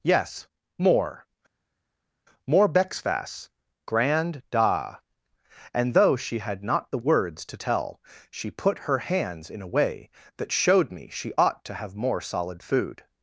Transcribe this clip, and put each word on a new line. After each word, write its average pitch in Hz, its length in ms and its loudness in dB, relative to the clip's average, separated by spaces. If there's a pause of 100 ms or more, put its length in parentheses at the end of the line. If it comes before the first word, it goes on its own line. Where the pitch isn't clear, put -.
"Yes, 147 440 0 (320)
more; 120 480 2 (1200)
more 185 200 6
bexfass, 143 840 -2 (340)
grand 147 640 0
da." 92 460 2 (800)
And 123 180 2
though 170 240 4
she 117 220 -6
had 101 240 -6
not 123 280 -4
the 127 80 -4
words 113 480 0
to - 100 -14
tell, 80 440 -4 (300)
she - 180 -10
put - 380 -2
her 135 120 0
hands 95 520 -4
in 98 100 -10
a 95 60 -10
way 90 420 0 (280)
that - 160 -6
showed 180 360 2
me 80 200 -14
she - 280 -10
ought - 280 2
to - 80 -10
have 98 240 -8
more 107 240 0
solid 90 420 -6
food. 110 400 0 (200)